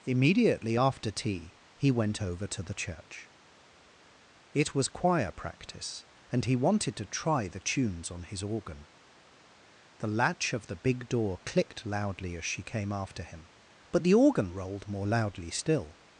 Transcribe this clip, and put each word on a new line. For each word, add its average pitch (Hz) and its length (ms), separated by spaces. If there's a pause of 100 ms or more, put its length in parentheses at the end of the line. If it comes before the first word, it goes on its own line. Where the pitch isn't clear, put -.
Immediately 131 760
after 127 340
tea 87 440 (200)
he 139 160
went 107 300
over 92 260
to - 160
the 95 100
church. - 580 (1200)
It 147 200
was 135 140
choir 165 440
practice, - 760 (260)
and 120 140
he 127 100
wanted 170 400
to 104 100
try 139 420
the 92 120
tunes 95 500
on 87 140
his 95 180
organ. 101 460 (1120)
The 113 100
latch 120 460
of 101 140
the 98 100
big 127 320
door 107 340
clicked - 420
loudly 101 500
as 82 100
she - 180
came 104 280
after 98 320
him, 80 260 (400)
but 170 140
the 180 100
organ 220 380
rolled 95 340
more 101 220
loudly 104 420
still. 98 500 (200)